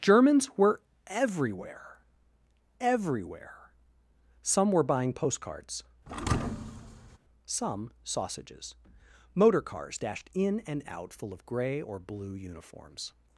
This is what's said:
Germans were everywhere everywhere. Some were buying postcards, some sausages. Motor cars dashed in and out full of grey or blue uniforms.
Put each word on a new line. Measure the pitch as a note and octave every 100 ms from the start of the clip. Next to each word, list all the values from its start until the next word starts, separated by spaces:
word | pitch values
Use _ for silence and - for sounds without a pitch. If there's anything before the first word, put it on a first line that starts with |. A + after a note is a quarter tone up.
Germans | - G#3+ C4+ D4 - -
were | G3+ G#3+ _ _ -
everywhere | G3+ C4 F3+ B2 F#2 - - - - _ _ _ _ _ _ _ _
everywhere. | B3 B3 F#3 B2 E2+ E2 - - - _ _ _ _ _ _ _
Some | - - G3+
were | F3+
buying | C#3 C3 B2+
postcards, | B2+ C#3+ - - D2+ - - - _ - - - - - - - - - - - - _ _ -
some | - A3+ G2+ A2+ _
sausages. | - - F#2+ - - - - - - - - - _
Motor | F3+ A3+ F3
cars | - F2 C#2+ -
dashed | A2+ G#2 -
in | F#3 G3 G#3+ -
and | D3 -
out | F2 F2+
full | - G#2+
of | F#2 -
grey | A#2+ B2+ C#3+
or | G#2+ G2
blue | F2+ G#2 G2
uniforms. | G2 F#2 E2 - - D2 D2 - _ _